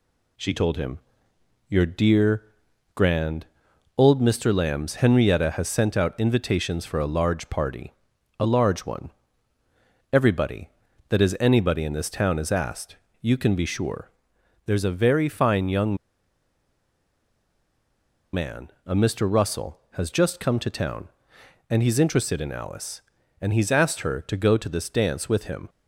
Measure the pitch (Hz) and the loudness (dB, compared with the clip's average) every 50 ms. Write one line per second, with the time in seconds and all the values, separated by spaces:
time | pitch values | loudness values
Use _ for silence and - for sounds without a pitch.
0 | _ _ _ _ _ _ _ _ - 101 92 - 95 85 78 76 73 64 67 - | _ _ _ _ _ _ _ _ -6 -6 -2 0 0 0 0 -2 -6 -6 -8 -12
1 | _ _ _ _ _ _ _ _ _ _ _ _ _ _ 104 92 87 82 90 - | _ _ _ _ _ _ _ _ _ _ _ _ _ _ 2 2 2 2 0 2
2 | 107 110 107 104 104 107 107 107 _ _ _ _ _ _ _ _ _ _ _ - | 4 4 6 6 4 4 2 0 _ _ _ _ _ _ _ _ _ _ _ 2
3 | 98 90 85 80 80 80 80 80 - _ _ _ _ _ _ _ _ _ _ - | 2 2 2 2 -2 -4 -4 -8 -10 _ _ _ _ _ _ _ _ _ _ 4
4 | 131 139 139 131 120 117 113 - - 123 104 92 85 78 71 71 76 78 - - | 6 6 6 6 2 2 2 2 0 0 0 2 0 0 -2 -4 -6 -8 -4 2
5 | 127 120 123 127 120 101 90 82 82 80 - - 87 - - - 110 107 - 104 | 2 4 6 6 6 4 4 2 2 -2 -2 -4 -6 -2 0 0 0 0 0 0
6 | 87 85 - - 110 117 117 120 - - 107 87 - - 87 85 - - - 78 | -2 -2 -2 -2 0 0 0 0 0 0 -2 -2 0 -2 -6 -6 -6 -4 -4 -4
7 | 73 73 78 82 82 85 85 82 - _ - - 76 67 64 60 62 - _ _ | -2 -2 0 0 0 0 -2 -4 -6 _ -4 -4 -4 -4 -6 -10 -14 -16 _ _
8 | _ _ _ _ _ _ _ - 107 113 117 123 120 104 90 - - - 52 50 | _ _ _ _ _ _ _ -4 0 0 2 2 2 2 0 0 -6 -10 -10 -10
9 | - 80 _ _ _ _ _ _ _ _ _ _ _ _ _ _ _ _ _ _ | -12 -16 _ _ _ _ _ _ _ _ _ _ _ _ _ _ _ _ _ _
10 | _ _ - 135 131 117 87 80 76 64 60 52 - _ _ _ _ _ _ _ | _ _ 0 4 4 4 2 2 -2 -4 -4 -12 -14 _ _ _ _ _ _ _
11 | _ _ 110 95 101 92 92 - 123 123 127 120 92 90 82 80 78 76 73 76 | _ _ 2 4 4 2 2 2 2 4 4 4 4 2 0 0 -2 -4 -4 -4
12 | 82 - - - 104 95 85 78 78 - 101 90 69 58 53 - - _ - _ | -6 -8 -4 -2 0 0 0 -2 -2 -2 -2 -2 -2 -4 -8 -12 -16 _ -20 _
13 | _ _ _ _ - 113 127 127 - 117 98 87 85 - - - 92 65 50 50 | _ _ _ _ -2 -2 -2 2 2 0 2 2 0 -4 -4 -6 -6 -6 -6 -8
14 | - _ _ _ _ _ _ _ _ _ _ _ _ - 104 101 95 98 90 90 | -12 _ _ _ _ _ _ _ _ _ _ _ _ -2 -2 0 0 -2 -2 2
15 | 113 120 139 160 156 151 - - 139 117 107 95 95 92 95 98 104 110 101 - | 2 2 2 2 0 -4 0 0 2 2 2 2 0 0 0 0 0 0 -2 -6
16 | _ _ _ _ _ _ _ _ _ _ _ _ _ _ _ _ _ _ _ _ | _ _ _ _ _ _ _ _ _ _ _ _ _ _ _ _ _ _ _ _
17 | _ _ _ _ _ _ _ _ _ _ _ _ _ _ _ _ _ _ _ _ | _ _ _ _ _ _ _ _ _ _ _ _ _ _ _ _ _ _ _ _
18 | _ _ _ _ _ _ - 90 80 64 57 60 64 - _ _ _ - 92 98 | _ _ _ _ _ _ -6 -4 -4 -6 -8 -14 -16 -18 _ _ _ -2 0 2
19 | 110 113 - - 110 95 101 110 104 - - - - - - _ _ _ - - | 2 2 0 -2 -2 0 2 2 0 0 -4 -8 -10 -12 -14 _ _ _ -6 -6
20 | 87 85 - - 175 170 - - - 135 120 117 - 101 - - 98 69 57 57 | -6 -2 0 0 0 0 -2 -4 -2 -2 -2 -2 -2 -6 -6 -4 -6 -6 -6 -8
21 | - - _ _ _ _ _ - - - _ _ _ _ 117 113 120 123 110 127 | -14 -18 _ _ _ _ _ -20 -20 -20 _ _ _ _ 0 2 2 2 2 2
22 | 160 156 - 123 - - 92 73 76 71 64 60 57 50 50 - - - - - | 0 2 2 -2 -2 -2 -6 -6 -6 -8 -8 -8 -10 -10 -12 -12 -12 -14 -14 -16
23 | _ _ _ _ _ _ _ _ - 107 104 113 107 98 131 139 165 156 - - | _ _ _ _ _ _ _ _ -4 0 0 0 2 2 2 2 2 2 -2 -6
24 | - 78 67 69 - - 107 95 104 104 110 107 - 85 78 85 - - - 120 | -4 -4 -4 -4 -6 -8 -6 0 2 2 2 2 0 -4 -6 -6 -6 -2 -2 0
25 | 110 87 69 - - - 113 101 - - 92 92 92 - _ _ _ | 0 0 -2 -4 -2 -2 -2 -2 -2 -6 -10 -10 -12 -18 _ _ _